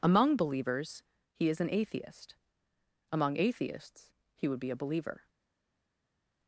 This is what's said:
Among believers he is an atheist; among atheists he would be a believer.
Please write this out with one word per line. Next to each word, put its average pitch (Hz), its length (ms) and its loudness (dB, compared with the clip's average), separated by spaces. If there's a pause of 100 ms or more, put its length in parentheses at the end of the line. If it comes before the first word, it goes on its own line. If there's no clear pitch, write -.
Among 220 320 6
believers 139 680 -2 (280)
he - 160 0
is 160 140 0
an 170 100 0
atheist; - 640 -6 (760)
among 147 260 0
atheists - 760 -4 (240)
he 160 100 -2
would 135 120 -2
be 131 100 -6
a 127 60 -4
believer. 147 480 -6 (1200)